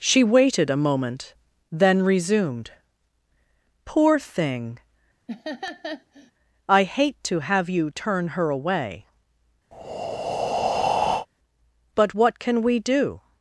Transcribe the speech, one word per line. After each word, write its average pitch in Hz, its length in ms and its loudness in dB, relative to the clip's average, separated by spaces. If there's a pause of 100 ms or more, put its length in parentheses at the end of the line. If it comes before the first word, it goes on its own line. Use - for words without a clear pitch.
She 262 200 4
waited 233 480 4
a 143 120 0
moment, 131 520 -2 (360)
then 185 300 4
resumed: 185 720 -2 (1120)
"Poor 311 320 4
thing. 123 640 -6 (1900)
I 196 140 6
hate 277 400 -2
to 175 160 -2
have 180 280 -2
you 170 220 0
turn 180 380 -4 (100)
her 160 140 0
away, 139 560 -4 (3000)
but 208 200 2
what 220 240 2
can 240 240 0
we 240 160 2
do?" 226 440 0 (180)